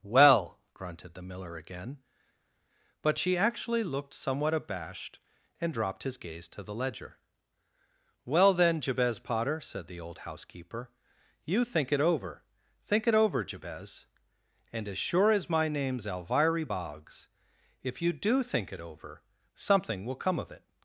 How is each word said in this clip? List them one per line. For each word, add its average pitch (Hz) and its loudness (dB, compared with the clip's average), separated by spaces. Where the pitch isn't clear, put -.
"Well!" 113 8
grunted 87 -10
the 90 -10
miller 90 -8
again, 92 -10
but 151 2
she 180 2
actually 233 0
looked 143 -4
somewhat 147 0
abashed 92 -6
and 170 -2
dropped 107 -2
his 127 -4
gaze 85 -10
to 98 -10
the 104 -8
ledger. 117 -6
"Well, 180 6
then, 170 4
Jabez 123 0
Potter," 127 -2
said 90 -10
the 87 -10
old 85 -10
housekeeper, 87 -10
"you 214 0
think 151 0
it 139 2
over 135 0
think 220 0
it 220 4
over, 196 4
Jabez. 87 -10
And 107 -6
as 95 -6
sure 202 4
as 196 0
my 156 0
name's 131 -2
Alviry 131 0
Boggs, 85 -8
if 127 -4
you 170 2
do 220 2
think 107 -2
it 87 -8
over, 78 -12
something 120 0
will 127 -4
come 175 -2
of 90 -6
it!" - -16